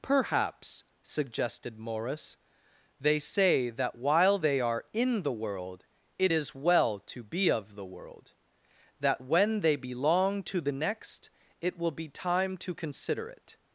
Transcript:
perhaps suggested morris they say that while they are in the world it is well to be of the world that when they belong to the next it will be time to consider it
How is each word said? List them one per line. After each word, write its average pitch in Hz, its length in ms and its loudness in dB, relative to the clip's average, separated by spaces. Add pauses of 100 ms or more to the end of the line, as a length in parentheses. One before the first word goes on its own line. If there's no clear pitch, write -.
perhaps 160 800 0 (200)
suggested 123 720 -4
morris 113 580 -6 (640)
they 151 200 2
say 151 500 2
that 120 260 -2
while 165 440 4
they 143 240 2
are 117 320 0
in 233 300 2
the 139 100 0
world 95 520 -6 (320)
it 185 140 4
is 160 240 0
well 139 460 2
to - 240 -12
be 170 260 0
of 107 240 0
the 98 120 -8
world 85 500 -14 (640)
that 139 240 0
when 190 400 2
they 156 160 4
belong 160 680 0
to 180 160 -2
the 139 140 -2
next - 560 -6 (320)
it 175 160 -4
will 170 140 0
be 156 180 -8
time 185 480 -2
to 180 180 -6
consider 135 540 -4
it - 260 -16 (180)